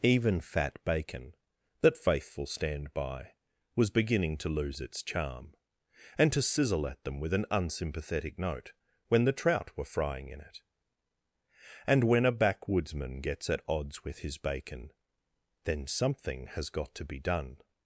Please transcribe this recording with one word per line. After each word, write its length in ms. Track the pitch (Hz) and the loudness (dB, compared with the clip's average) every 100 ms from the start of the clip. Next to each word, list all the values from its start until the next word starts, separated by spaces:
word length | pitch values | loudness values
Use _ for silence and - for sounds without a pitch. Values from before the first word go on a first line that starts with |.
Even 380 | 123 123 117 90 | 6 6 4 2
fat 420 | - 85 71 - | 0 -2 -2 -2
bacon, 520 | - 80 - 65 62 _ _ _ _ _ | -2 0 -2 -10 -12 _ _ _ _ _
that 140 | 160 | 4
faithful 520 | 160 - 73 - - 71 | 4 2 2 -2 -8 -6
stand 440 | - 80 73 73 | -4 -4 -4 -6
by, 420 | - 67 65 - _ _ _ _ | -6 -6 -8 -12 _ _ _ _
was 160 | - 107 | 0 2
beginning 440 | 117 110 110 82 76 | 2 2 2 2 0
to 120 | 82 | -2
lose 320 | 76 73 69 | -2 -2 -6
its 220 | 64 - | -8 -8
charm, 500 | - 87 71 62 67 _ _ _ _ _ - - | -6 -4 -4 -8 -16 _ _ _ _ _ -14 2
and 160 | 151 | 4
to 80 | 143 | 4
sizzle 460 | - - 131 85 69 | 2 4 2 2 0
at 160 | 67 | -4
them 160 | 67 69 | -6 -4
with 160 | 80 | 0
an 100 | 95 107 | 0 2
unsympathetic 880 | 104 87 - 82 80 - 80 78 - | 0 0 -2 -4 -6 -4 -4 -4 -4
note 340 | 90 67 - _ _ _ _ | -4 -4 -10 _ _ _ _
when 160 | 117 | 4
the 80 | 123 | 4
trout 440 | 139 165 156 - - | 2 0 0 -4 -8
were 80 | |
frying 440 | 71 - 73 67 67 | -4 -2 -2 -2 -10
in 120 | 69 | -14
it. 220 | - - _ _ _ _ _ _ _ _ _ _ - - | -16 -20 _ _ _ _ _ _ _ _ _ _ -20 -10
And 180 | - 139 | 2 4
when 220 | 117 120 | 6 6
a 60 | 127 | 4
backwoodsman 920 | 113 104 95 - 92 78 76 65 65 | 4 2 2 0 0 0 -6 -6 -4
gets 260 | 73 71 - | -4 -4 -2
at 160 | 80 - | -2 0
odds 360 | 78 71 - | -2 -2 -8
with 160 | 73 - | -10 -8
his 200 | 78 71 | -8 -6
bacon, 520 | 69 69 - 64 - _ _ _ _ _ _ _ | -4 -4 -8 -12 -14 _ _ _ _ _ _ _
then 200 | - 76 | -4 -4
something 600 | 69 - 131 - - 65 64 | -2 0 0 0 -6 -8 -8
has 220 | - 76 | -6 -6
got 260 | - 73 | -6 -6
to 100 | - | -8
be 140 | 73 69 | -10 -6
done. 380 | 78 87 65 65 _ _ | -2 -2 -4 -14 _ _